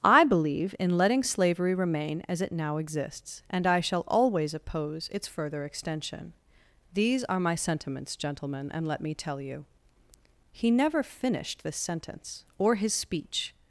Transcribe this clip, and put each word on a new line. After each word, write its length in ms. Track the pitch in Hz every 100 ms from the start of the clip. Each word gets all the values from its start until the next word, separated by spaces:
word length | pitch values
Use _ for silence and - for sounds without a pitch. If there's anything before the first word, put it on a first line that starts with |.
I 200 | 185 269
believe 500 | 320 185 156 143 180 -
in 180 | 180 175
letting 240 | 196 262
slavery 540 | 254 - 180 175 180
remain 480 | 185 180 156 151 156 -
as 140 | 170
it 100 | 185
now 260 | 165 156 151
exists, 680 | 156 156 - - - - _
and 180 | 180 180
I 140 | 180
shall 220 | 170 180 -
always 460 | 220 254 185 151
oppose 560 | 156 - 165 151 156 -
its 160 | 202 -
further 360 | - 151 147
extension. 720 | 147 - - 156 147 - 170 - _ _ _ _ _
These 300 | 180 226 262
are 140 | 240 185
my 160 | 175
sentiments, 600 | 165 - 156 - 135 139
gentlemen 560 | - 147 143 143 135 139
and 140 | 160 160
let 140 | 151
me 120 | 156
tell 260 | 156 160 139
you" 260 | 139 135 143 _ _ _ _ - _ _ _
He 200 | - 233
never 320 | 240 302 311
finished 600 | 254 - 254 185 - -
this 140 | - -
sentence, 680 | - 165 - - - - _ _
or 180 | 202
his 180 | 220 214
speech. 600 | - - 170 - - - _ _